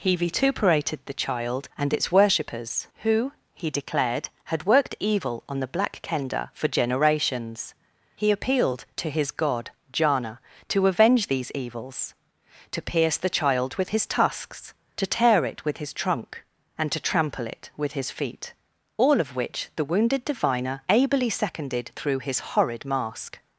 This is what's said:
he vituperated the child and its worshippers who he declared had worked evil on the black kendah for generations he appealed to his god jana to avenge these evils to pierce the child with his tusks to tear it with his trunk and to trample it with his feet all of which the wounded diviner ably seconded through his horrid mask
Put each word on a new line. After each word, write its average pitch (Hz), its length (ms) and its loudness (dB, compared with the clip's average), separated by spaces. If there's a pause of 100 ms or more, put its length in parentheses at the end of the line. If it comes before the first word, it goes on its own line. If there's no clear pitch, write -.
he 185 140 2
vituperated 175 880 2
the 135 80 -10
child 123 640 -2
and 143 160 0
its - 180 -2
worshippers 180 760 2 (160)
who 220 300 0 (200)
he - 160 -6
declared 139 600 -2 (160)
had 160 200 -4
worked 247 340 4
evil 170 480 -2
on 139 120 -2
the 131 80 -2
black - 340 -4
kendah - 520 -4
for 151 160 -2
generations 127 1040 0 (420)
he 208 160 2
appealed 202 540 0 (100)
to 160 140 -6
his 143 200 -2
god 127 420 -2 (200)
jana 127 480 0 (300)
to 196 180 2
avenge 220 400 6
these 131 240 -2
evils 123 640 -8 (580)
to - 80 -4
pierce 160 380 2
the - 100 -2
child 131 480 2
with 185 140 0
his - 160 0
tusks - 680 -2 (220)
to 190 100 0
tear 214 380 4
it - 220 -6
with 147 180 -4
his - 80 -8
trunk - 540 -4 (320)
and 156 160 -2
to 156 60 -4
trample 156 460 0
it - 300 -10
with 147 160 -2
his 135 180 -4
feet - 440 -8 (420)
all 262 240 4
of 131 160 -2
which - 400 -4
the 156 80 0
wounded 220 400 2
diviner 131 640 0
ably 254 400 4
seconded 139 680 -4
through 135 260 -2
his - 360 -6
horrid 127 300 0
mask 127 540 -4 (180)